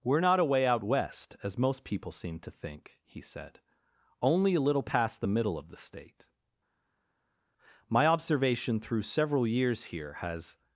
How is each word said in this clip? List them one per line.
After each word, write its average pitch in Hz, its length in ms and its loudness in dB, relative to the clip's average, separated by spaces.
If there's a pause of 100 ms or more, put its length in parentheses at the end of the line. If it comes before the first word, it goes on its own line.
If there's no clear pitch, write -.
"We're 135 160 2
not 185 200 4
away 135 260 4
out 123 180 2
West, 107 600 -2
as 98 160 -6
most 127 240 0
people 90 280 -6
seem 82 280 -8
to - 120 -12
think," - 520 -14
he - 180 -16
said, - 380 -12 (600)
"only 185 360 4
a 156 60 2
little 139 200 2
past 120 400 0
the - 60 -2
middle 101 320 0
of 73 100 -12
the - 80 -18
state. - 540 -16 (1600)
My 123 180 4
observation 135 720 2
through 110 260 -2
several 147 440 2
years 123 360 0
here 76 300 -10
has 85 440 -8 (180)